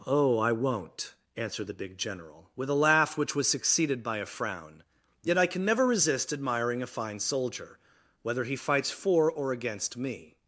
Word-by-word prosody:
"Oh, 135 -3 +4
I 110 +2 +3
won't!" 120 -3 -3 0.2
answered - - -5
the - - -7
big 95 -1 -11
general, 90 -4 -8
with 130 +1 -6
a - - +1
laugh 155 +1 +5
which 150 0 -1
was 140 -1 +2
succeeded 140 -1 +3
by 115 -2 -3
a 100 - -4
frown." 80 -7 -8 0.4
Yet 175 +1 +2
I 180 -1 +6
can 185 +2 -4
never 225 +5 +4
resist 160 - +3
admiring 120 -4 -1
a 125 - -5
fine 110 -4 -7
soldier, 125 +4 -3 0.4
whether 120 +2 -2
he 135 +3 -3
fights 140 +1 +1
for 165 -5 +3
or 140 -4 -4
against 120 -3 -4
me. 120 -11 -8
130 Hz, 185 wpm, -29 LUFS, 110-150 Hz, 0.4 s, I